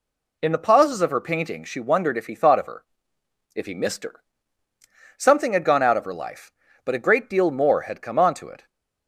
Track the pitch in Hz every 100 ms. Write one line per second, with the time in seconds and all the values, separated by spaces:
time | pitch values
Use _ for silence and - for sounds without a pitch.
0 | _ _ _ _ 160 160 - 233 294 226
1 | 160 131 - 165 160 82 80 135 117 175
2 | 165 117 - 110 156 120 - 57 _ _
3 | _ _ _ _ _ - 101 90 180 -
4 | - _ _ _ _ _ _ _ _ _
5 | - _ - 294 269 190 156 143 127 113
6 | 95 87 62 50 - _ _ _ - 127
7 | 170 233 - 185 180 131 147 98 - 107
8 | 117 120 175 143 64 - _ _ _ _